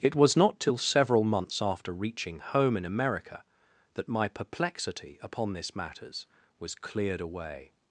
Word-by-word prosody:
It 135 +3 +3
was 145 -2 +8
not 205 +5 +6
till 120 - +2
several 125 -3 +5
months 105 -3 0
after 95 -3 -2
reaching 90 -3 -6
home 135 - +2
in 90 -4 -4
America, 120 +9 -3 0.5
that - - -6
my - - 0
perplexity - - -5
upon 110 -3 -5
this 85 -2 -7
matters - - -9 0.3
was - - -7
cleared 100 -4 -4
away. 80 -6 -10
105 Hz, 150 wpm, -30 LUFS, 90-130 Hz, 0.5 s, was